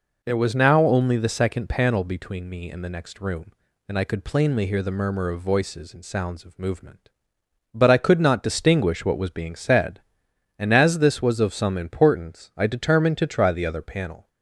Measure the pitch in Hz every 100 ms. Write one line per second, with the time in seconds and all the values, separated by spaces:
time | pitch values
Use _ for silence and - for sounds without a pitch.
0 | _ _ - 120 117 123 135 156 156 127
1 | 127 120 110 - 117 123 - - 127 110
2 | 92 90 - 95 90 90 87 80 90 87
3 | - - 98 85 - _ _ _ - 101
4 | 98 101 - 143 151 123 95 98 95 95
5 | 98 98 90 87 92 98 95 82 80 87
6 | - 104 90 85 95 - 92 92 73 -
7 | _ _ _ _ _ _ _ 113 123 127
8 | - 170 156 120 110 - 160 165 90 82
9 | 98 78 92 - 82 85 - 127 82 -
10 | _ _ _ _ _ _ 104 117 160 165
11 | 147 - 123 117 104 - 104 92 85 -
12 | 151 104 85 - - - 107 120 - 160
13 | 160 156 156 - 95 85 85 80 - 98
14 | 90 76 _ _